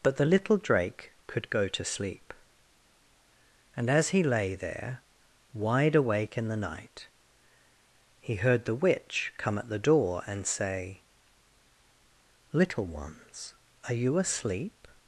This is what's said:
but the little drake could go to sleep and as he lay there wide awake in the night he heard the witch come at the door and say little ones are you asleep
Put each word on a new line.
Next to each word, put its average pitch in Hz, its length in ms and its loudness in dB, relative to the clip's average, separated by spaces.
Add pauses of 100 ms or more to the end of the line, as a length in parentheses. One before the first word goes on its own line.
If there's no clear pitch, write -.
but 135 140 2
the 143 80 4
little 190 340 4
drake - 560 0 (140)
could - 220 -6
go 104 180 2
to - 180 -6
sleep - 480 -8 (1400)
and 120 140 -2
as 151 200 4
he 185 140 2
lay 107 320 0
there 107 480 -8 (500)
wide 127 420 2
awake 107 420 2
in 113 100 -2
the 110 100 -2
night 87 500 -8 (1120)
he - 160 -6
heard 120 300 2
the 113 100 0
witch - 600 0
come 104 200 -2
at 113 120 -8
the 107 100 -4
door 104 480 4
and 101 180 -6
say 95 580 -4 (1500)
little 156 320 2
ones 78 680 -12 (320)
are 123 80 -2
you 127 220 0
asleep 139 680 -4 (200)